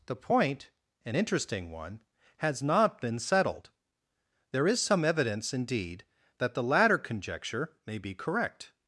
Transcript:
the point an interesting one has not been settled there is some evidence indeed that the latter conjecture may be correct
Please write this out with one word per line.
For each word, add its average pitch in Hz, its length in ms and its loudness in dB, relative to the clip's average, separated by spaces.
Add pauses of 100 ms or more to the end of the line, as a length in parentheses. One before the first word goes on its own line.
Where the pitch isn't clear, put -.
the - 100 -6
point 165 560 0 (340)
an 117 120 -2
interesting 120 560 -2
one 82 320 -10 (360)
has 139 240 -2
not 185 380 4
been 117 180 -2
settled 117 520 0 (800)
there 135 160 2
is 233 140 2
some 180 240 2
evidence 127 480 0
indeed 117 520 -4 (340)
that 123 160 -2
the 131 80 -2
latter 175 340 4
conjecture 113 760 -6 (100)
may 107 140 -8
be 95 160 -8
correct - 580 -6 (160)